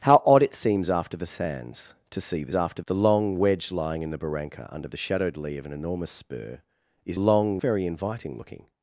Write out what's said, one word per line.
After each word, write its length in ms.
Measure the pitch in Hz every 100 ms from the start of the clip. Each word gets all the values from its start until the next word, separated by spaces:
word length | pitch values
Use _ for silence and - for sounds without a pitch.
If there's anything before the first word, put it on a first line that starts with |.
How 220 | - 143
odd 160 | - 139
it 140 | 139
seems 340 | - 113 101 87
after 260 | 87 82
the 120 | 82 82
sands 640 | - 85 67 60 - - - _
to 100 | -
see 240 | - 85
the 100 | 65
after. 260 | 90 85 - 82
The 80 |
long 420 | 95 107 107 104 92
wedge 340 | 101 95 -
lying 300 | 90 80 80
in 80 | 80
the 80 | 78
barranca 500 | 78 76 76 - -
under 180 | 76 73
the 80 | 71
shadowed 400 | - 95 92 76
lee 220 | 73 71
of 80 | 71
an 60 |
enormous 380 | 71 82 90 82
spur 520 | - - 62 57 62 _ _ _ _
is 140 | - 87
long 420 | 104 107 107 95
very 260 | 131 104 90
inviting 520 | 82 101 113 76 60
looking. 300 | - - _ _